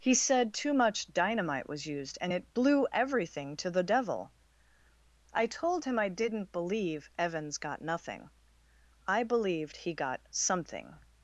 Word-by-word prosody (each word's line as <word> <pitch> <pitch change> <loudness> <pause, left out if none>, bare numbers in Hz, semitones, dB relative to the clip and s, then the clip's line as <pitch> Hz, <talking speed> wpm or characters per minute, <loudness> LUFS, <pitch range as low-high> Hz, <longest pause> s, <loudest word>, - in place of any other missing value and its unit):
He 255 -1 +6
said 250 -2 +5
too 290 +7 -1
much 225 -9 +3
dynamite 175 - +1
was 150 +1 -6
used 145 -2 -6
and 180 0 -1
it 180 - -4
blew 275 +3 +5
everything 170 - 0
to 185 - -2
the 180 0 +2
devil. 255 +8 0 1.0
I 225 - +4
told 335 +7 -1
him 255 -3 -1
I 210 -2 +3
didn't 210 -1 -3
believe 175 -4 -2
Evans 160 -4 -2
got 150 -2 -7
nothing. 165 +2 -6 0.8
I 220 +6 +3
believed 190 -11 0
he 175 - -5
got 130 -5 -4
something. 180 -5 -1
185 Hz, 150 wpm, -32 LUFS, 160-235 Hz, 1.0 s, He